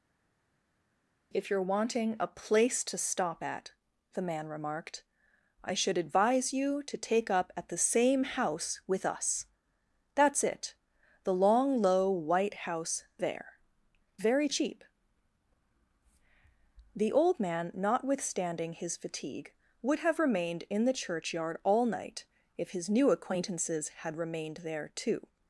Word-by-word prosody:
'If 415 - -2
you're 195 -1 +1
wanting 225 +4 0
a 175 - +1
place 220 +6 +3
to 190 - -5
stop 180 -2 0
at,' - - -7 0.4
the 195 - -4
man 160 -3 -5
remarked, 150 +1 -7 0.6
'I - - -3
should 195 0 +2
advise 220 - +3
you 280 +2 -1
to 280 - -8
take 230 -1 +1
up 185 -1 +1
at 175 - -9
the 175 - -6
same 255 +7 +5
house 240 - -2
with 190 +1 -1
us. - - 0 0.7
That's 285 0 +5
it. - - -3 0.5
The 195 - +1
long, 230 +8 +5
low, 190 -1 +4
white 180 +2 0
house 165 -1 -2
there. - - -6 0.6
Very 270 +7 +3
cheap.' 310 +3 -2 2.1
The 215 +1 +1
old 340 +2 +5
man, 170 -3 -2
notwithstanding 195 -7 -1
his 170 +1 -5
fatigue, - - -9 0.3
would 295 +4 +2
have 330 0 +2
remained 175 - +1
in 215 +4 +2
the 260 - +4
churchyard 165 -6 -4
all 210 +5 +4
night 230 - -5 0.3
if - - -5
his 180 0 -5
new 255 +5 +5
acquaintances 170 -3 -1
had 165 -1 -6
remained 160 -2 -6
there 160 -3 -7
too. - - -3
195 Hz, 130 wpm, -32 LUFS, 170-250 Hz, 2.1 s, same